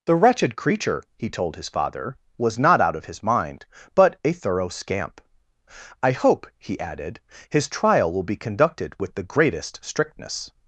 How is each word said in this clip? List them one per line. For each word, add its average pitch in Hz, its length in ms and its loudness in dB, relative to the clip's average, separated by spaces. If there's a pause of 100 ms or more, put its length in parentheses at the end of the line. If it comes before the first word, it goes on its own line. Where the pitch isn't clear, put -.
"The 165 100 4
wretched 175 400 4
creature," 147 480 -2 (120)
he 113 140 -6
told 85 280 -4
his 82 120 -12
father, 73 480 -4 (180)
was 113 220 0
"not 143 240 6
out 85 140 2
of 78 100 -10
his - 160 -14
mind, 101 460 -4 (260)
but 190 220 6 (100)
a 156 80 2
thorough 92 340 -2
scamp." - 540 -6 (800)
"I 131 100 2
hope," 147 360 2 (100)
he - 220 -8
added, 76 400 -8 (300)
"his 147 200 0
trial 147 420 2
will 90 140 -2
be 101 100 -4
conducted 107 640 -2
with 95 160 -6
the 95 160 -8
greatest 123 520 0
strictness." - 720 -6 (140)